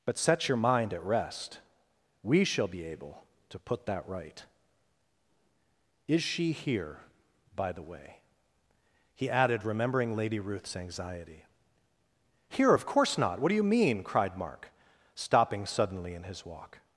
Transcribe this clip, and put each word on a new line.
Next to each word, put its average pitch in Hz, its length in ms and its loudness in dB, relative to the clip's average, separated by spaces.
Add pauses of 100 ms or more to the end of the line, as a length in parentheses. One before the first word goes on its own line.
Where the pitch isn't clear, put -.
But 120 120 -2
set - 300 4
your 131 100 2
mind 113 360 4
at 85 100 -6
rest; 95 560 -2 (640)
we 156 200 4
shall 110 240 0
be 90 180 -8
able 73 380 -12 (260)
to - 100 -14
put - 280 -6
that 95 200 -4
right. 87 380 -12 (1600)
Is 156 160 2
she 165 280 -2
here, 95 500 -4 (540)
by 92 180 -2
the 85 100 -10
way?" 73 380 -16 (920)
he 139 140 -4
added, 117 360 2
remembering 117 500 0
Lady 110 240 -2
Ruth's 98 380 -8
anxiety. 87 680 -12 (1040)
"Here, 262 260 6
of - 140 6
course - 320 2
not! 98 220 0
What 147 100 2
do 208 60 2
you 214 80 2
mean?" 202 400 2
cried 95 340 0
Mark, 78 340 -10 (440)
stopping 110 500 2
suddenly 92 480 -2
in 85 100 -10
his 95 220 -12
walk. - 340 -16 (180)